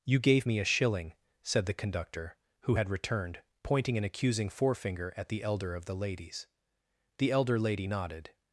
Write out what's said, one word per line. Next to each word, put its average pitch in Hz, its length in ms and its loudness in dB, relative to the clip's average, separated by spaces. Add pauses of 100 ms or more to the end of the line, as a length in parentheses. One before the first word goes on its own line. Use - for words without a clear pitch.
"You 131 140 4
gave 135 280 6
me 110 140 2
a 98 60 0
shilling," 95 500 0 (280)
said 107 220 0
the 98 80 -2
conductor, 85 640 -6 (240)
who 117 160 2
had 107 160 2
returned, 95 500 -4 (220)
pointing 131 360 0
an 104 60 0
accusing 110 460 0
forefinger 95 680 -2
at 98 120 -8
the 101 140 -4
elder 98 320 -2
of 87 120 -8
the 95 100 -6
ladies. 92 500 -8 (720)
The 135 140 2
elder 127 260 4
lady 104 300 0
nodded. 90 460 -6 (220)